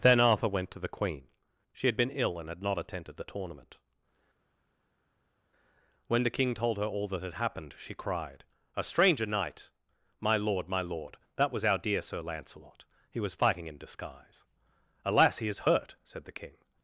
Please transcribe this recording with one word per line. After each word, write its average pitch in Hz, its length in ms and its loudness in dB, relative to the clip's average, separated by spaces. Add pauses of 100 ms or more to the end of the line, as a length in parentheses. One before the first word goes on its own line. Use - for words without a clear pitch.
Then 123 180 6
Arthur 117 300 6
went 95 220 -2
to - 80 -12
the 87 100 -4
queen. 78 360 -2 (460)
She - 160 -2
had 120 80 2
been 123 140 2
ill 113 300 -2
and 80 100 -8
had 87 140 -6
not 98 160 0
attended 82 380 -8
the - 60 -8
tournament. 87 540 -8 (2250)
When 120 160 4
the 120 60 4
king 127 240 2
told 113 240 0
her 101 60 0
all 104 240 -2
that 92 140 -4
had 87 120 -6
happened, 90 440 -4
she - 160 -12
cried: 80 500 -4 (320)
"A 98 60 -2
stranger 170 420 4
knight! 104 460 -4 (500)
My 110 160 2
lord, 101 320 0
my 92 140 0
lord! 82 360 -6 (180)
That 139 160 2
was 110 120 -2
our 101 140 4
dear 98 240 0
Sir 87 200 -6
Lancelot. 80 640 -10 (260)
He 120 80 -4
was 101 180 -4
fighting 90 300 2
in 76 100 -12
disguise." - 680 -14 (600)
"Alas! 120 340 4
he 113 80 -4
is 107 240 0
hurt," - 280 2 (100)
said - 180 -12
the - 160 -14
king. 76 160 -12 (280)